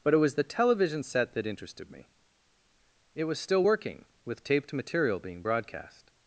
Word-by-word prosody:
But 150 - +3
it 155 - +7
was 150 -3 +3
the 145 - +2
television 190 - +2
set 125 -2 -1
that 115 - -3
interested 105 -2 -10
me. - - -20 1.1
It 160 - -3
was 160 -1 -3
still 190 -1 +2
working, 210 +2 +1 0.2
with 115 -1 -9
taped 145 0 +1
material 145 +5 0
being 90 -1 -13
broadcast. 110 +1 -5
145 Hz, 170 wpm, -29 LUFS, 115-170 Hz, 1.1 s, it